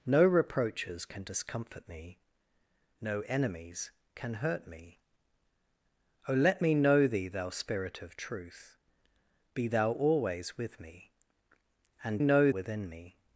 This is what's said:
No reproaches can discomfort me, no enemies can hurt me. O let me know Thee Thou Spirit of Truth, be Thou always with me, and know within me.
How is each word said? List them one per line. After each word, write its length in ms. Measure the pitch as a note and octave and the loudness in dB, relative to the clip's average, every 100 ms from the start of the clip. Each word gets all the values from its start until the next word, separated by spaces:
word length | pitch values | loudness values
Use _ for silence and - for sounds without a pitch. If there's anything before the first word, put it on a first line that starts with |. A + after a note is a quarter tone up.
No 180 | - C#3+ | 2 6
reproaches 800 | F#3 F3+ - - A#2 - - F2 | 6 6 2 -2 -2 -4 -8 -10
can 160 | - - | -10 -10
discomfort 680 | F#2+ F#2+ - A#2 A2+ - - | -6 -6 -4 -8 -8 -14 -14
me, 300 | E2 E2+ F2+ _ _ _ _ _ _ _ _ | -14 -14 -18 _ _ _ _ _ _ _ _
no 200 | G#2+ G#2 | -4 -4
enemies 720 | G#2+ C3+ B2+ E2+ E2+ F2 - _ _ | -2 0 0 -2 -12 -12 -12 _ _
can 200 | - A#2+ | -10 -8
hurt 320 | A2 D3+ E3+ - | -4 -4 -4 -8
me. 320 | E2 E2+ _ _ _ _ _ _ _ _ _ _ _ _ _ - | -18 -18 _ _ _ _ _ _ _ _ _ _ _ _ _ -2
O 60 | |
let 260 | C3 D#3+ F#3+ | 2 2 2
me 140 | E3 | 2
know 320 | D3+ C#3+ C#3+ | 4 6 6
Thee 220 | C#3 G#2+ F#2 | 6 2 -2
Thou 240 | F#2+ F#2 | -6 -6
Spirit 500 | - - G#2 F#2 - | -8 -4 -4 -4 -10
of 160 | F2 - | -14 -12
Truth, 600 | - G#2+ F2 - - _ _ _ _ _ _ _ _ | -10 -10 -12 -18 -20 _ _ _ _ _ _ _ _
be 140 | - A#2 | -4 0
Thou 240 | A2+ A2 | 2 2
always 680 | A#2 D3 D#3+ G#2+ F2 F2+ - | 2 2 2 0 -4 -8 -8
with 220 | A#2 - | -8 -8
me, 320 | E2 F2 - _ _ _ _ _ _ _ _ _ | -18 -18 -20 _ _ _ _ _ _ _ _ _
and 160 | A#2 G#2 | -4 0
know 320 | C#3+ C#3+ C#3+ | 4 6 6
within 400 | G2 F#2 G#2+ F#2+ | 4 -4 -6 -8
me. 260 | E2 F2 _ _ | -10 -18 _ _